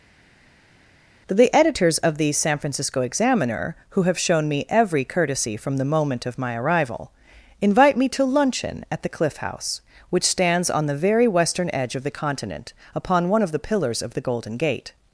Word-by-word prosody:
The 235 +6 +5
editors 270 - +5
of 165 -2 -1
the 150 -2 +1
San 150 0 +2
Francisco 140 -2 -3
"Examiner," 165 - 0 0.2
who 195 - +1
have 180 0 0
shown 160 -4 +2
me 145 -2 -3
every 195 - +2
courtesy 135 - -1
from 135 +4 -5
the 130 - -1
moment 140 -5 -1
of 125 - -8
my 125 -3 -5
arrival, 145 -1 -1 0.5
invite 255 +7 +6
me 260 +1 +2
to 270 +3 0
luncheon 270 -1 -1
at - - -5
the - - -5
Cliff - - -3
House, - - -6 0.3
which 180 -1 +1
stands 175 -1 +3
on 150 - 0
the 145 -1 -3
very 220 +9 +3
western 175 -3 +1
edge 130 -1 -3
of 135 - -6
the 145 - -4
continent, 135 -10 -7 0.2
upon 175 -1 0
one 220 +2 +3
of 190 -6 -1
the 150 - -1
pillars 200 - -2
of 120 - -10
the - - -5
Golden 115 -3 -5
Gate. 155 +3 -3
160 Hz, 180 wpm, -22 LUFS, 135-200 Hz, 0.5 s, invite